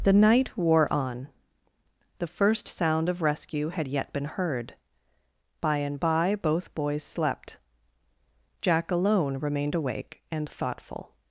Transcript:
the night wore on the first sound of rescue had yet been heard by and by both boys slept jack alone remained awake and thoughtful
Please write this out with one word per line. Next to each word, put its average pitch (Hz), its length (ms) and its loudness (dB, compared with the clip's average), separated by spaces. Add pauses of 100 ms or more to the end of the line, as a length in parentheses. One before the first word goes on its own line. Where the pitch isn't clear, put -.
the 196 100 6
night 220 440 4
wore 160 340 4
on 127 360 -2 (880)
the 175 80 -4
first 208 420 0
sound 160 400 0
of 175 140 -2
rescue 151 480 -2
had 160 180 -4
yet 135 240 -4
been 143 140 -4
heard 143 480 -4 (840)
by 151 180 0
and 143 220 -2
by 165 360 0
both 170 380 -2
boys 147 300 -2
slept - 540 -4 (1040)
jack 165 260 0
alone 175 480 2
remained 147 380 -2
awake - 560 -4
and 151 180 -4
thoughtful - 600 -8 (200)